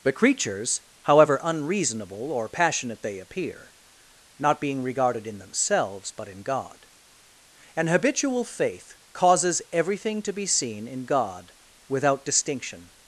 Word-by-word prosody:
The 135 - +2
creatures, 260 +4 +2 0.2
however 145 -2 +7
unreasonable 145 - -2
or 115 -3 -3
passionate 135 -8 0
they 100 -2 -6
appear, 95 -1 -9 0.7
not 150 +1 +2
being 140 -2 -3
regarded 125 -3 -1
in 105 -3 -10
themselves 100 - -1
but 110 -2 -12
in 100 0 -16
God; 135 +3 -6 0.9
an 160 0 0
habitual 250 - +2
faith - - -5 0.2
causes 180 -1 +4
everything 205 +5 -1
to 205 - -3
be 200 0 -7
seen 115 - +1
in 130 0 -10
God 90 -6 -2 0.4
without 135 0 +1
distinction. 135 - -1
140 Hz, 130 wpm, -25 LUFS, 110-180 Hz, 0.9 s, however